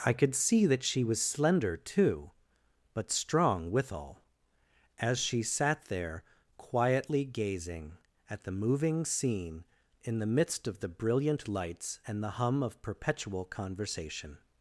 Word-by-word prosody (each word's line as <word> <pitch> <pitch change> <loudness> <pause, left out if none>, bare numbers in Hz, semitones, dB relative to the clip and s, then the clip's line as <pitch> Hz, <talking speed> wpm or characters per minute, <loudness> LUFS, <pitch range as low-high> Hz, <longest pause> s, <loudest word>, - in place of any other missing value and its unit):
I - - +5
could 140 +2 +3
see 215 - +6
that 130 -6 +3
she 130 0 +2
was 115 -2 +1
slender 155 - +3
too, 75 -2 +1 0.6
but - - -5
strong 85 -3 +3
withal, 75 - -3 0.8
as 120 +2 +1
she 125 -2 +1
sat 145 +7 +1
there 85 -4 -6 0.3
quietly 130 +4 +1
gazing 90 - -6 0.3
at - - -9
the 95 - -7
moving 140 - +1
scene 90 - -1 0.4
in 115 -2 -3
the 105 - -2
midst 135 +6 +1
of 110 - -6
the - - -5
brilliant 120 - 0
lights 90 -4 -5
and 105 0 -4
the 105 - -4
hum 120 +6 0
of 115 -3 -5
perpetual 105 -5 -4
conversation. 95 -6 -7
115 Hz, 140 wpm, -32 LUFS, 95-135 Hz, 0.8 s, see